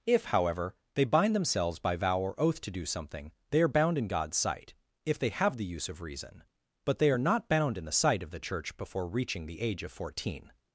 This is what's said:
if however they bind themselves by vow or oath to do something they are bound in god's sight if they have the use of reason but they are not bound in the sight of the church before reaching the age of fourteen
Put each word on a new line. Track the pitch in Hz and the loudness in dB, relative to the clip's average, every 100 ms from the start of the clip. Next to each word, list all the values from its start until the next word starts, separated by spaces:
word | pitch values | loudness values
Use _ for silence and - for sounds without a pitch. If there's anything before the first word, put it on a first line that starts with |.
if | - 233 | 4 2
however | - 98 87 85 90 - _ | 4 2 2 0 -4 -6 _
they | - | 0
bind | 131 151 208 | 4 4 4
themselves | 214 170 101 85 82 | 2 2 2 0 0
by | 90 | -2
vow | 87 92 92 | 0 2 2
or | 95 - | 0 0
oath | 165 160 | 0 0
to | - | -6
do | 92 | -6
something | 78 87 76 76 73 _ _ | -4 -6 -6 -10 -12 _ _
they | 151 | 2
are | 165 | 4
bound | 151 160 160 | 4 2 2
in | 104 | 0
god's | 90 78 - | -2 0 -2
sight | 98 - - - _ _ | -2 -4 -10 -20 _ _
if | 156 156 | -4 -2
they | 123 | -2
have | - 196 127 | 2 0 0
the | |
use | 95 82 - | -6 -4 -6
of | 80 | -6
reason | 85 69 - - - _ _ _ | -8 -8 -12 -18 -20 _ _ _
but | - 135 | -2 4
they | 151 | 4
are | 127 | 4
not | 143 226 - | 2 0 2
bound | 156 147 90 | 2 2 -2
in | |
the | 80 | -2
sight | - 156 104 | 2 2 2
of | 82 | -2
the | 85 | -8
church | - 90 - - | -4 -4 -6 -10
before | 95 98 90 | -6 -4 -2
reaching | 110 123 90 80 | -2 -2 -4 -6
the | 85 | -4
age | 117 98 | -4 -4
of | 80 | -8
fourteen | - 82 - 107 76 - _ _ | -8 -8 -4 -6 -8 -12 _ _